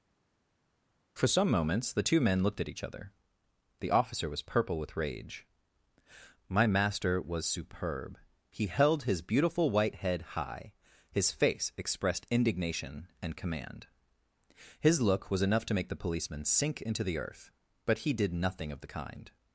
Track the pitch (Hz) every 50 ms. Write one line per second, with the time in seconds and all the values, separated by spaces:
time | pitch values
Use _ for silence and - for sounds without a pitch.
0 | _ _ _ _ _ _ _ _ _ _ _ _ _ _ _ _ _ _ _ _
1 | _ _ _ - - 123 - 180 208 185 117 87 80 78 90 113 - - - 110
2 | - - 160 165 135 101 92 92 92 104 - - 85 76 78 - - - - -
3 | - 98 _ _ _ _ _ _ _ _ _ _ _ _ _ _ - - 85 117
4 | 120 - - - - 76 73 - - - - 120 113 - 90 78 76 - - 80
5 | 78 71 62 53 60 - - - - _ _ _ _ _ _ _ _ _ _ _
6 | _ _ - - - - - _ _ _ 95 101 117 110 95 98 101 104 98 -
7 | - 92 90 92 - 76 85 82 - - - 87 78 _ - - 95 85 73 65
8 | - - - - - _ _ _ _ _ _ - 110 92 - - 139 151 160 147
9 | 120 120 98 82 - - 107 135 156 165 - - 170 139 101 104 107 110 - -
10 | - 92 90 82 76 - - - 71 - - - - - _ _ _ _ _ _
11 | _ _ - 101 92 - - - 151 123 - - - - _ - - - - -
12 | - 95 85 - - _ 120 120 123 113 92 90 85 85 82 - - 67 67 76
13 | 87 - _ _ - 85 78 - - 87 80 73 - - - - - _ _ _
14 | _ _ _ _ _ _ _ _ _ _ - - - - - _ - 156 170 151
15 | 123 101 92 98 - - 98 92 98 95 107 110 - - 107 95 87 - 85 -
16 | - 90 82 - - - - 73 76 - - - 147 151 147 - - 113 107 -
17 | 104 92 82 73 58 50 - - - - _ _ _ _ _ _ _ - 110 -
18 | - 151 131 107 104 92 85 85 90 92 90 - 80 76 73 69 - - - 78
19 | 69 - - - - - _ _ _ _